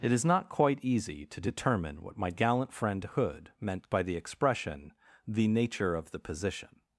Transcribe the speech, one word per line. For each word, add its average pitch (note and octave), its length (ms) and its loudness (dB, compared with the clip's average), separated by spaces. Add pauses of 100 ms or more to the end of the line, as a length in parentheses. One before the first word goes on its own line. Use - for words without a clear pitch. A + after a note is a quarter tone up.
It B2 100 2
is B2 140 4
not F3+ 240 4
quite C#3+ 340 2
easy G2 440 0
to - 120 -12
determine F2+ 600 0
what - 160 -12
my F#2 140 -2
gallant A#2 420 2
friend G2 300 -2
Hood E2 560 -2
meant F#2 320 -6
by G2 100 2
the F2+ 140 -2
expression, E2 760 -2 (340)
"the A2 200 2
nature G#2+ 460 2
of E2 160 -4
the - 80 -10
position." - 640 -6 (180)